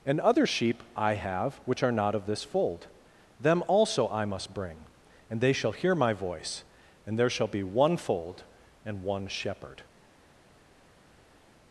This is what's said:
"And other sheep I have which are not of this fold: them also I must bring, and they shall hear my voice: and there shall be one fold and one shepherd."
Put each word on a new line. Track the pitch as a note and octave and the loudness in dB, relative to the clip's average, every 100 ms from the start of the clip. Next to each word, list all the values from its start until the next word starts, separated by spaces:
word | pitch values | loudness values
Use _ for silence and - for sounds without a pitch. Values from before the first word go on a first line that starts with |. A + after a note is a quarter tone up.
"And | - D3+ | 0 2
other | G3 B3 | 4 4
sheep | B3 - A#2 A#2 - | 4 2 0 0 -8
I | - G#2+ | -2 0
have | G#2+ G2 F#2 B2 - | 0 -2 -2 -4 -4
which | - B2+ | -4 0
are | B2+ | 2
not | A2+ G#2 | 2 2
of | G#2 | 0
this | G2 G#2+ | -2 -6
fold: | - F#3 D3+ E2+ - - - _ _ _ | -2 -2 -2 -4 -14 -20 -20 _ _ _
them | C3+ F3 E3+ | 2 2 4
also | F#3+ A3 - G#2+ | 4 4 2 0
I | G#2+ | 0
must | G#2 F#2+ - | -2 -4 -6
bring, | - F#2 D#2+ D#2 _ _ - _ | -8 -8 -10 -20 _ _ -20 _
and | A2 | 0
they | B2+ | 2
shall | C3 A#2 | 2 -2
hear | G2+ F3+ | 0 0
my | F3 A#2+ | 4 2
voice: | G2+ F#2+ E2 - - - - - - | 2 -4 -6 -10 -12 -16 -20 -20 -18
and | - A2 | -6 0
there | B2 | 0
shall | - A2 | 2 -2
be | G#2 | -2
one | F#2+ G#2+ D3+ F3 | -2 2 2 2
fold | - F#2+ E2+ F2 - - - _ | -2 -2 -4 -14 -20 -20 -20 _
and | A2 G2+ | -10 -6
one | F#2 G2 F#2+ | -4 -4 -6
shepherd." | - - - C2+ - - _ - _ _ _ _ - _ _ - - - - _ - _ _ _ | -6 -6 -8 -12 -18 -20 _ -20 _ _ _ _ -20 _ _ -20 -20 -20 -20 _ -20 _ _ _